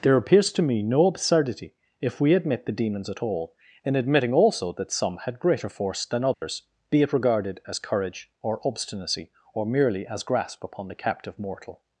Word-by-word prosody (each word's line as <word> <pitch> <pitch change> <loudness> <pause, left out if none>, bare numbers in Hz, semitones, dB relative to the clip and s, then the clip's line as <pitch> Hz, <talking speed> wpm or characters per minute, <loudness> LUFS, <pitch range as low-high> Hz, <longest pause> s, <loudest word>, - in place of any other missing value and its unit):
There 135 -1 +6
appears 195 +9 +6
to 190 - +2
me 120 -8 +1
no 130 +10 +4
absurdity, 160 - +1 0.3
if - - -3
we 145 +3 +6
admit 160 -10 +1
the - - -3
demons 105 -3 -3
at 100 - -8
all, 80 0 -4 0.3
in 135 - +1
admitting 135 -1 +3
also 160 - +4
that - - -7
some 90 - -1
had 125 -1 -7
greater 170 -10 +1
force 100 -1 -4
than 120 +1 -2
others, 130 -1 -2 0.3
be 150 -1 +5
it 145 +1 -1
regarded 115 -8 +1
as - - -4
courage 95 -2 -4
or - - -3
obstinacy, 95 -6 -4 0.2
or 110 - -3
merely 120 -5 +1
as - - -6
grasp - - -3
upon - - -10
the - - -12
captive 95 - -5
mortal. 100 -3 -10
125 Hz, 190 wpm, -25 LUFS, 100-145 Hz, 0.3 s, There